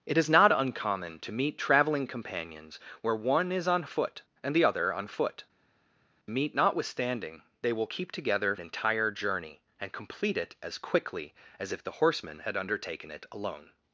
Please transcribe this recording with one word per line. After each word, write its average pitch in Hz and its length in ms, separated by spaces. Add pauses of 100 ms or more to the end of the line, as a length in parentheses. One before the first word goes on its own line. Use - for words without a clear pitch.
It 143 140
is 156 120
not 180 220
uncommon 98 680
to - 120
meet 135 280
traveling 143 480
companions 82 720 (220)
where 113 140
one 139 360
is 180 160
on 180 160
foot - 380 (200)
and 151 140
the 165 80
other 90 280
on 98 140
foot; - 380 (840)
meet 127 280
notwithstanding, 123 880 (220)
they 120 100
will 110 120
keep - 280
together 101 420
an 95 60
entire 110 500
journey, 92 500 (180)
and 98 140
complete 151 460
it 85 240
as - 160
quickly - 560 (240)
as 98 140
if 98 100
the - 180
horseman 90 380
had 98 180
undertaken 95 540
it 73 200
alone. 90 380 (240)